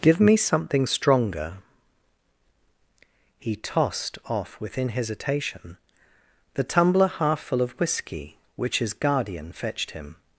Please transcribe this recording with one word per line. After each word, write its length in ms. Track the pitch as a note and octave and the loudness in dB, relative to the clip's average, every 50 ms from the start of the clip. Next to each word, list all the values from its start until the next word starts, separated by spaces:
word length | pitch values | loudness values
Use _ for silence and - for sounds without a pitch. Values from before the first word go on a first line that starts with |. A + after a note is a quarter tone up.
Give 180 | - D3+ E3 F3 | 6 6 6 8
me 160 | G#3 G#3 A3 | 6 6 6
something 520 | G#3+ - - - D#3 D#3+ - - C#3 C3 | 6 4 2 2 0 0 0 0 0 2
stronger." 720 | - - - - C#3+ C3+ B2+ A#2 G#2 F2 D2 D2+ D#2+ F#2+ F#2+ _ _ _ _ _ _ _ _ _ _ _ _ _ _ _ _ _ _ _ _ _ _ _ _ _ _ _ _ _ _ _ _ _ _ _ | 0 -2 2 4 4 4 6 4 0 -2 -4 -6 -6 -8 -12 _ _ _ _ _ _ _ _ _ _ _ _ _ _ _ _ _ _ _ _ _ _ _ _ _ _ _ _ _ _ _ _ _ _ _
He 180 | _ - A#2 G#2+ | _ -6 -6 -6
tossed 600 | - - - - E3+ D3 G#2 - - - - - - _ | -4 -8 -2 0 0 0 0 -2 -6 -8 -8 -10 -12 _
off 340 | - A#2+ G#2+ F2+ - - - | -4 -4 -4 -4 -6 -10 -10
within 300 | A2 G2+ - C3 B2+ B2 | -10 -6 -4 -4 -4 -2
hesitation 880 | G#2 B2+ A#2 G#2+ A2 - - - C#3+ D3 - - - - - F2 F2+ _ _ _ _ _ _ _ _ _ _ _ _ _ _ _ _ | -2 -4 -4 -4 -6 -6 -4 -4 -2 -2 -4 -6 -10 -10 -16 -16 -18 _ _ _ _ _ _ _ _ _ _ _ _ _ _ _ _
the 100 | - B2+ | -4 -4
tumbler 440 | - - F3 F3 F3+ F3+ F#3+ F#3+ | 0 2 4 4 4 6 4 2
half 320 | F#3 - - D#3+ D3+ D#3 D3 | 2 2 0 0 0 0 -2
full 220 | - - - B2 | -2 -4 0 0
of 160 | B2 B2 - - | 0 -2 -2 -4
whisky 580 | F3 E3 - - - - - D#2 C#2+ D2+ - _ _ _ _ | -2 -2 -2 -6 -6 -8 -10 -10 -10 -12 -18 _ _ _ _
which 240 | - A#2+ A#2 - - | -6 -4 -2 -2 -2
his 120 | A#2+ G#2 | -2 -2
guardian 600 | - _ - C#3+ C#3+ C3+ A2+ G#2 F#2 D#2+ D2 F2 | -4 _ 0 0 0 0 -2 -2 -6 -8 -10 -10
fetched 400 | - - - A2 - - - - | -10 -6 -6 -6 -6 -6 -10 -8
him. 240 | - E2 D2 D2 D#2 _ _ _ _ | -8 -12 -12 -12 -16 _ _ _ _